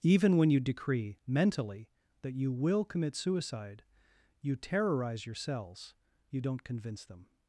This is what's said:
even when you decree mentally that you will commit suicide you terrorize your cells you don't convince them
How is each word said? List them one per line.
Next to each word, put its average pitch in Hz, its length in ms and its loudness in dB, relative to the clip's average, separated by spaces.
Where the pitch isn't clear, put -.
even 185 340 6
when 156 120 6
you 143 100 6
decree 127 580 -2
mentally 127 600 0
that 131 120 -6
you 131 180 -2
will 165 320 0
commit 160 320 -2
suicide 110 680 -4
you 139 140 -2
terrorize 131 720 -2
your 113 100 -10
cells 104 580 -8
you 135 120 -4
don't 131 220 -4
convince 110 420 -8
them 92 260 -20